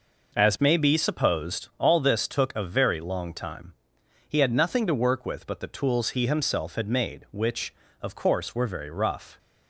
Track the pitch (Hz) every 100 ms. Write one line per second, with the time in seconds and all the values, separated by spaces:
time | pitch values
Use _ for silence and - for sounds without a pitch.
0 | _ _ _ - 107 - 143 165 147 151
1 | - - 113 85 80 - - _ 139 170
2 | 135 113 - - 131 113 90 107 127 82
3 | 85 92 87 - 82 76 87 _ _ _
4 | _ _ _ 151 131 123 170 247 208 131
5 | 123 127 - 73 - 98 92 - 139 123
6 | 113 127 117 151 - 92 82 - 104 127
7 | 92 71 - 101 113 117 - _ _ _
8 | 98 - 190 104 - 120 120 87 73 82
9 | 107 73 - - _ _